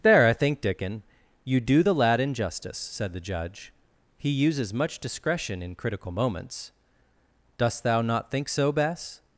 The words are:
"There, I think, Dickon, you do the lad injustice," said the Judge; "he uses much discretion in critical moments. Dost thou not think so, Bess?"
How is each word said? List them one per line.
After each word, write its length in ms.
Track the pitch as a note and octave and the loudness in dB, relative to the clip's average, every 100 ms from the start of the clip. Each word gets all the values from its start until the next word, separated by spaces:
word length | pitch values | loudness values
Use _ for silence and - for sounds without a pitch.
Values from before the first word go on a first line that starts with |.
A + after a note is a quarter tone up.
"There, 260 | A3 G3+ A#2 | 8 8 6
I 60 | |
think, 280 | A#2 C#3+ D3 | 4 0 2
Dickon, 420 | G#2 F#2 F#2+ G#2+ - _ _ _ | -2 -2 -6 -8 -14 _ _ _
you 160 | - B2+ | 0 0
do 240 | A#2 C#3+ | 4 4
the 140 | F#3 | 4
lad 240 | E3 A#2 A#2+ | 4 4 2
injustice," 580 | C3+ A#2+ F#2+ - G2 - | 0 -2 -4 -4 -10 -12
said 360 | - - G#2 | -12 -8 -8
the 80 | F2+ | -6
Judge; 520 | F2+ F2 E2+ G2 - _ _ _ _ _ | -6 -6 -6 -10 -20 _ _ _ _ _
"he 120 | C#3+ | -2
uses 440 | C#3 D3 C#3+ G#2 | 2 2 0 -4
much 260 | A2+ D#3 - | -4 -4 -6
discretion 640 | B2+ - D#3 E3+ - F#2 | -10 -6 -4 -4 -4 -8
in 140 | F2+ | -8
critical 360 | F2+ A#2+ G2+ F#2 | -6 -6 -6 -6
moments. 600 | F2+ B2+ F2 - - - _ _ _ _ _ _ _ _ - | -2 -2 -2 -10 -14 -16 _ _ _ _ _ _ _ _ -2
Dost 260 | A#2+ - | -2 0
thou 180 | B2 A2+ | 0 2
not 300 | A2+ A#2 - | 2 -2 -2
think 180 | C#3 C#3+ | -6 -4
so, 220 | - C#3+ | 0 0
Bess?" 500 | D3 D3+ F3 - - _ | 2 -2 -4 -12 -18 _